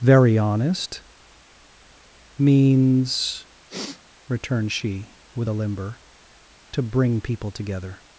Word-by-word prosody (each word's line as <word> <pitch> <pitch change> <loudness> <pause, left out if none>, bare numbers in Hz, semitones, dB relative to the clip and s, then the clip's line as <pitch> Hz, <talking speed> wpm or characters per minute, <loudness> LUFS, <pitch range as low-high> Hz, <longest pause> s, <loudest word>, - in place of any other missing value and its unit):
"Very 130 -2 +7
honest 110 - -1 1.4
means," 130 -2 +4 0.8
returned 120 -3 -3
she, 105 -1 -5 0.2
with 120 -3 -4
a 110 - -2
limber, 105 0 -6 0.7
"to 140 - -2
bring 120 -1 0
people 105 -2 -7
together." 95 -2 -9
115 Hz, 90 wpm, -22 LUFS, 105-130 Hz, 1.4 s, Very